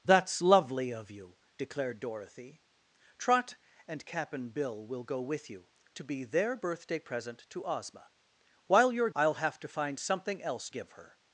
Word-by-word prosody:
"That's 185 -1 +6
lovely 130 -9 +6
of 110 -3 -10
you!" 95 -3 -17 0.2
declared 135 -4 -4
Dorothy. 125 +8 -10 0.6
"Trot 250 0 +4 0.3
and 160 -4 -8
Cap'n 145 -6 -6
Bill 115 -4 -4
will 125 +3 -8
go 130 +2 -4
with 150 +3 -5
you, 90 -2 -15 0.3
to - - -11
be 135 -3 -6
their 230 - +1
birthday 170 -3 -4
present 120 -4 -8
to - - -9
Ozma. - - -6 0.6
While 240 +7 +8
you're 235 -1 +2
I'll 155 +1 +5
have 155 0 -2
to - - -10
find 145 -3 -4
something 190 0 -2
else - - -5
give - - -10
her." - - -22
150 Hz, 165 wpm, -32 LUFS, 125-185 Hz, 0.6 s, While